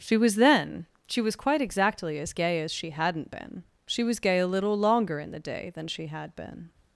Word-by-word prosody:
She 225 Hz, -, +2 dB
was 230 Hz, -2 st, +4 dB
then, 245 Hz, -, +5 dB, 0.2 s
she 245 Hz, -, -1 dB
was 220 Hz, -2 st, -1 dB
quite 290 Hz, +2 st, +1 dB
exactly 195 Hz, -, 0 dB
as 150 Hz, +3 st, -7 dB
gay 170 Hz, -1 st, -1 dB
as 160 Hz, +1 st, -5 dB
she 165 Hz, 0 st, -5 dB
hadn't 160 Hz, 0 st, -3 dB
been, 180 Hz, -, -14 dB, 0.2 s
she 240 Hz, -, -1 dB
was 235 Hz, -2 st, -1 dB
gay 190 Hz, -4 st, +2 dB
a 180 Hz, 0 st, +2 dB
little 195 Hz, +3 st, 0 dB
longer 210 Hz, -7 st, +2 dB
in 150 Hz, -, -11 dB
the -, -, -11 dB
day 165 Hz, +3 st, -9 dB
than 160 Hz, 0 st, -10 dB
she 160 Hz, -, -6 dB
had 155 Hz, 0 st, -11 dB
been. 165 Hz, -, -15 dB
185 Hz, 225 wpm, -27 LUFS, 160-220 Hz, 0.2 s, then